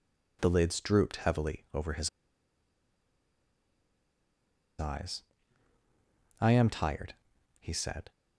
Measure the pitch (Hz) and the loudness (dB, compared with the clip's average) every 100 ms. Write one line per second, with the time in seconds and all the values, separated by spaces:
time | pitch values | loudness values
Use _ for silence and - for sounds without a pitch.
0 | _ _ _ _ 92 87 85 - - 104 | _ _ _ _ 2 4 2 0 2 2
1 | - - - 78 76 - _ - 80 78 | 2 0 -2 -2 -4 -6 _ -8 -6 -6
2 | 76 _ _ _ _ _ _ _ _ _ | -8 _ _ _ _ _ _ _ _ _
3 | _ _ _ _ _ _ _ _ _ _ | _ _ _ _ _ _ _ _ _ _
4 | _ _ _ _ _ _ _ - 78 71 | _ _ _ _ _ _ _ -8 -6 -6
5 | 90 - _ _ _ _ _ _ _ _ | -8 -12 _ _ _ _ _ _ _ _
6 | _ _ _ _ 113 123 113 - 78 - | _ _ _ _ 4 6 4 2 -2 -2
7 | - - _ _ _ _ - - - 78 | -10 -16 _ _ _ _ -8 -6 -6 -8
8 | - _ _ | -14 _ _